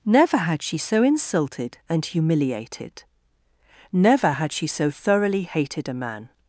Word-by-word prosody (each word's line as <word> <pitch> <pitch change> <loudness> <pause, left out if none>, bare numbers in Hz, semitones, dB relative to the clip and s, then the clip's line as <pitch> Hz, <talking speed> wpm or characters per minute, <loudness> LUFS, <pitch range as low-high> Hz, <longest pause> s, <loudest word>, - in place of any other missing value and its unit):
Never 265 +10 +5
had 165 -2 -2
she 160 - -3
so 220 +10 +2
insulted 155 - 0
and 165 -1 -1
humiliated. 150 -9 -2 0.9
Never 215 - +5
had 150 +1 -2
she 160 - -3
so 150 -1 -1
thoroughly 200 +5 +1
hated 155 -4 -4
a - - -6
man. 115 -2 -8
160 Hz, 140 wpm, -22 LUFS, 140-200 Hz, 0.9 s, Never